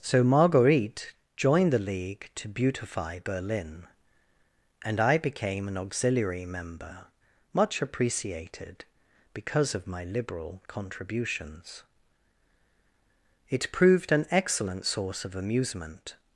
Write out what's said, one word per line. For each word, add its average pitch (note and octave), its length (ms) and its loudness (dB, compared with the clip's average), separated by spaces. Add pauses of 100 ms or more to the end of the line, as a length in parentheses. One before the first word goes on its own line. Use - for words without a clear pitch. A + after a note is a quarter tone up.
So B2+ 200 4
Marguerite C3+ 880 4 (240)
joined E3 340 4
the A#2+ 80 4
League F#2+ 540 -6
to - 160 -10
Beautify G2+ 720 -2
Berlin F#2 600 -4 (1000)
and G#2+ 160 -2
I B2+ 200 6
became G2+ 480 -4
an G2 100 -6
auxiliary G2 680 0
member F2 640 -12 (480)
much G3+ 300 2
appreciated F#2 1000 -4 (500)
because C#3+ 400 0
of F#2+ 100 -6
my F2+ 180 -8
liberal F2+ 640 -6
contributions. F#2+ 1160 -8 (1600)
It - 240 -4
proved F#3 400 6
an D3+ 200 4
excellent G2+ 560 0
source F#2+ 360 -4
of F#2 120 -10
amusement. F#2+ 800 -4 (200)